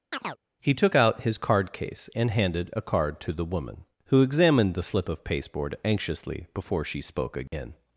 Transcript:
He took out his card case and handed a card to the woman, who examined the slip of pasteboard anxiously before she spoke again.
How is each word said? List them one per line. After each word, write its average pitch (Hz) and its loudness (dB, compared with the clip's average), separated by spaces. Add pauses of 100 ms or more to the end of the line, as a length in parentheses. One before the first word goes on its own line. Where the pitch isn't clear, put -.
(600)
He 143 2
took 196 2
out 117 6
his 113 0
card 98 2
case - -10
and 117 0
handed 90 0
a 110 -4
card 78 -2
to 90 -4
the 82 -2
woman, 76 -6 (220)
who 135 6
examined 135 4
the 87 -2
slip - -2
of 82 -6
pasteboard 73 -4
anxiously 80 -4
before 92 -4
she - -6
spoke - -6
again. 65 -10 (240)